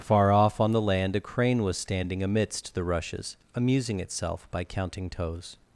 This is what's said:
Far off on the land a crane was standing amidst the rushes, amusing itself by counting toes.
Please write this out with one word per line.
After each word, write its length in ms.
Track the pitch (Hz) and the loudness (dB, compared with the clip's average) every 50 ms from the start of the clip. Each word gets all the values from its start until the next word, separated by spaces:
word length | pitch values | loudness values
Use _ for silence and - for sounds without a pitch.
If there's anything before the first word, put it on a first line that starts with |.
Far 300 | - - 110 101 101 98 | 2 4 4 6 6 6
off 280 | 101 104 107 107 - - | 6 6 6 4 4 2
on 140 | 110 107 113 | 0 2 2
the 80 | 113 | 2
land 340 | 107 101 95 92 95 95 95 | 2 2 2 2 2 0 -2
a 60 | 104 | -4
crane 400 | - - - - 123 123 123 120 | -6 -4 -2 0 2 2 2 2
was 160 | 107 95 90 | 0 0 -2
standing 460 | - - - 92 92 92 87 95 92 95 | -4 -4 -4 -2 -2 -2 -2 -2 -2 -2
amidst 500 | 95 104 110 107 - - - - - _ | 0 0 0 0 0 -4 -12 -12 -6 _
the 100 | 92 87 | -4 -2
rushes, 540 | 87 87 85 85 - - - - - - _ _ _ _ | 0 -2 -2 -2 -6 -8 -8 -10 -10 -14 _ _ _ _
amusing 460 | 123 123 127 131 135 123 117 104 92 | -2 0 2 2 0 0 -2 -4 -6
itself 480 | 87 - - - - 85 85 82 - - | -6 -6 -8 -6 -4 -6 -6 -8 -10 -8
by 140 | - 87 90 | -6 -6 -6
counting 460 | _ - 98 95 90 - 95 92 87 | _ -4 -4 -4 -4 -6 -8 -10 -8
toes. 480 | - - 87 82 82 85 - - - _ _ _ _ | -6 -6 -6 -6 -6 -8 -12 -16 -20 _ _ _ _